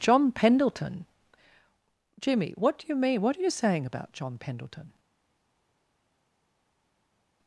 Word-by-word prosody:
"JOHN 260 +3 +6
PENDLETON! 225 -6 +2 1.1
Jimmy, 260 -6 -1
what 270 - +1
do - - -16
you 305 - -3
mean? 260 -4 +1
What 245 +7 +1
are - - -8
you 370 -1 +1
saying 195 - 0
about 125 - -10
John 130 -5 -9
Pendleton?" 120 - -13
235 Hz, 110 wpm, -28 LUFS, 175-270 Hz, 1.1 s, JOHN